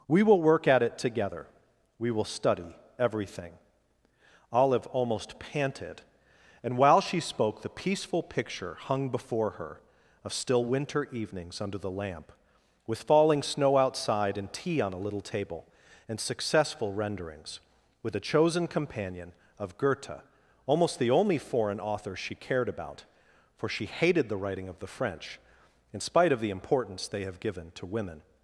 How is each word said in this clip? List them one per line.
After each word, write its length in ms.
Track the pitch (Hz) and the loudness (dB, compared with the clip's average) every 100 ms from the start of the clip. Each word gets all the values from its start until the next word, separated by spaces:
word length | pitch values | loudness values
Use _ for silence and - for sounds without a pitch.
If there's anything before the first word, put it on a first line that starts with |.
| - | 2
"We 160 | 170 | 4
will 180 | 220 196 | 6 6
work 260 | 156 160 156 | 6 6 6
at 160 | 127 | 6
it 140 | 117 - | 4 0
together 500 | 127 113 98 85 - _ _ _ _ _ | -2 0 -2 -4 -14 _ _ _ _ _
we 120 | 117 | -2
will 140 | 110 | 0
study 500 | 101 - 131 92 85 - - - | -2 0 0 0 -4 -18 -20 0
everything." 600 | 120 107 95 - 85 85 _ _ _ _ _ _ _ _ _ | 0 0 -4 -8 -14 -18 _ _ _ _ _ _ _ _ _
Olive 360 | 120 135 120 - | 4 4 4 0
almost 500 | 131 123 104 - - | -2 0 -2 -4 -16
panted; 640 | - 151 135 - 85 82 _ _ _ _ - - | -8 -2 -2 -4 -12 -14 _ _ _ _ -20 -8
and 120 | 120 | -4
while 240 | 123 139 180 | 6 8 8
she 200 | - 175 | 4 -4
spoke 420 | - - 110 - | -4 0 0 0
the 160 | - - | -12 -6
peaceful 460 | 180 196 - 104 | -4 -2 -2 -4
picture 500 | - - 117 - 90 | -2 -4 -4 -8 -10
hung 360 | 80 - 135 135 | -10 -4 -2 -2
before 420 | 120 - 113 107 | -4 -2 0 0
her 300 | - 80 - _ _ _ _ | -2 -12 -14 _ _ _ _
of 100 | 101 | -10
still 320 | - - 123 | -8 0 0
winter 380 | 120 135 147 151 143 | 2 -2 0 -4 -4
evenings 500 | 123 107 95 87 - | -6 -6 -8 -10 -8
under 160 | 104 98 | -6 -6
the 140 | 95 | -6
lamp, 400 | 95 101 82 - - _ _ _ _ - | -4 -6 -6 -14 -20 _ _ _ _ -8
with 160 | 113 | -8
falling 400 | - 151 156 147 | 4 6 6 4
snow 340 | - - 139 135 | 0 2 4 6
outside, 580 | 131 - - 107 101 | 4 0 -2 0 0
and 160 | 101 98 | -2 -6
tea 300 | - 180 156 | -8 -2 0
on 120 | 101 | 0
a 60 | 90 | -2
little 220 | 101 101 | -4 -6
table, 460 | - 107 98 82 - _ - - - | -6 -6 -4 -8 -12 _ -20 -20 -8
and 100 | 107 | -6
successful 720 | - 120 - 156 147 - 107 | -6 -6 2 2 2 -2 -4
renderings, 680 | 98 104 98 82 76 - - _ _ _ _ | -2 -4 -4 -10 -12 -16 -18 _ _ _ _
with 140 | 113 | -6
a 60 | 104 | -4
chosen 460 | - 151 165 170 165 | 0 4 4 2 -2
companion, 640 | 165 143 117 95 90 87 _ _ _ | -2 -4 -4 -6 -8 -14 _ _ _
of 180 | 98 - | -10 0
Goethe, 460 | 139 131 - 76 - _ _ _ | 0 0 -4 -14 -14 _ _ _
almost 320 | - 156 165 - | 0 2 2 2
the 140 | 120 | 4
only 260 | 139 208 147 | 4 4 0
foreign 420 | - 131 107 101 | 0 0 0 -2
author 360 | 101 104 104 | -4 -4 -6
she 180 | 92 - | -8 -10
cared 340 | - - 131 110 | -12 -2 0 0
about; 380 | 90 76 69 - _ _ _ _ _ | -4 -10 -12 -20 _ _ _ _ _
for 120 | 110 | -6
she 160 | - | -4
hated 420 | 107 - 170 175 113 | -6 2 4 4 2
the 100 | 101 | -2
writing 300 | 98 95 95 | -4 -4 -8
of 120 | 87 | -10
the 80 | 95 | -14
French, 520 | - 120 80 - - _ _ _ _ _ | -4 -4 -4 -14 -18 _ _ _ _ _
in 80 | 104 | -10
spite 320 | - 170 175 | 0 4 4
of 80 | 127 | 2
the 100 | 110 | 0
importance 580 | 92 - 139 101 95 - | -4 0 0 0 -10 -8
they 180 | 101 95 | -8 -8
have 140 | 90 | -6
given 320 | 110 90 82 | -8 -8 -14
to 120 | - | -16
women. 380 | 90 110 98 78 _ _ | -8 -6 -8 -12 _ _